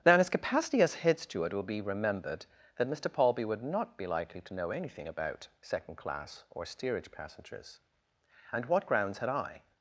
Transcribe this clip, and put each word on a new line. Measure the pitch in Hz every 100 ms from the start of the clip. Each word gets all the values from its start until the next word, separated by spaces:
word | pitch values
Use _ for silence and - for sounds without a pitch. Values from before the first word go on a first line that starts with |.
Now, | 170
in | 175
his | 180
capacity | 185 - 269 311 262
as | 170
Head | - 165 160
Steward | - - 82
it |
will | 101
be | 98 107
remembered | 101 101 107 98 73 78 - _ - -
that | 123
Mister | 147 -
Palby | - 123 120
would | 110 107
not | 127 196 - -
be | 90
likely | 82 82 87
to | -
know | 92 85
anything | 82 82 - 78
about | 78 78 - - _
second | - - -
class | 80 - 71 76 - -
or | -
steerage | 85 - 127 104 -
passengers. | - 76 - - 50 - - _ _ _ _ _ - -
And | 117 120
what | 180
grounds | 196 117 98 98
had | 120
I | 139 76 78 _ _